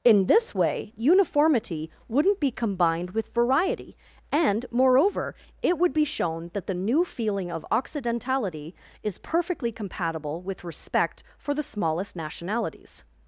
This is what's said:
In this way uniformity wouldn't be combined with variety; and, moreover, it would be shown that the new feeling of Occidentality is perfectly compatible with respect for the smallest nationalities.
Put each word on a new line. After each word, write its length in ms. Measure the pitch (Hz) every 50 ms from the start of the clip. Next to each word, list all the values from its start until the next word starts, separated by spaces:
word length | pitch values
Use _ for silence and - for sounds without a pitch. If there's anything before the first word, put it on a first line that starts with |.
| _
In 220 | 247 220 202 190
this 300 | 180 311 466 - - -
way 380 | 196 175 151 135 143 - 208 -
uniformity 920 | - 226 277 370 381 381 - - 294 302 320 302 220 - - 170 156 156 - - - -
wouldn't 320 | - 220 269 302 381 403 -
be 100 | 302 269
combined 600 | - - 240 208 196 165 175 165 165 170 175 180
with 240 | 185 220 214 - _
variety; 600 | 233 240 240 262 311 392 359 208 - 127 - - _ _ - _ - _ _
and, 340 | - 320 349 226 196 226 - -
moreover, 640 | - 240 262 262 254 262 330 403 302 185 139 139 - - - - - _
it 160 | - 311 359
would 160 | 269 349 330 262
be 120 | 302 302
shown 440 | - - - 202 165 165 165 170 170 -
that 120 | 202 -
the 80 | - 185
new 320 | 180 185 208 254 320 359
feeling 460 | - - - 226 214 202 202 180 175
of 120 | 165 160 151 -
Occidentality 1000 | - 240 254 - - 294 220 240 240 233 - 254 262 269 233 185 156 151 147 156 - _ - - - - -
is 160 | 214 185 -
perfectly 520 | - - - 349 330 - 359 - - 233
compatible 680 | 226 - 214 185 - - 185 165 160 160 151 147 151 175
with 220 | 180 185 185 - -
respect 600 | 175 156 - - - - 220 175 165 - - - - -
for 160 | _ - - 285
the 80 | 269
smallest 560 | 285 - - 208 180 160 156 170 202 - -
nationalities. 880 | 175 160 156 - - 170 180 208 240 208 165 - - - - - - - _ _ _ _